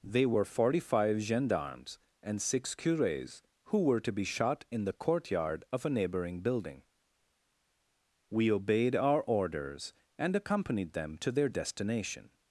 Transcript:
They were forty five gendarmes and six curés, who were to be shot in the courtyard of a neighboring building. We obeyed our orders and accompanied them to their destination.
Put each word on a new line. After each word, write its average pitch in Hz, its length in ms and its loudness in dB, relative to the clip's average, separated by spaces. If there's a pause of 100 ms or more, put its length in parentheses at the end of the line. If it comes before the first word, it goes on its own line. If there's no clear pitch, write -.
They 117 220 2
were 110 200 2
forty 127 340 2
five 107 420 2
gendarmes 101 760 -2 (240)
and 104 180 -4
six - 320 -2
curés, 104 680 -2 (240)
who 214 180 2
were 127 160 6
to 117 120 -2
be 101 120 -2
shot 117 480 -2
in 110 140 -2
the 95 80 -2
courtyard 85 800 0
of 127 140 -4
a 160 40 -2
neighboring 90 520 -2
building. 90 420 -4 (1500)
We 110 220 4
obeyed 110 440 2
our 139 260 4
orders 80 720 -2 (240)
and 175 180 0
accompanied 175 580 -2
them 80 260 -4
to - 120 -2
their 139 180 2
destination. 101 840 -4 (180)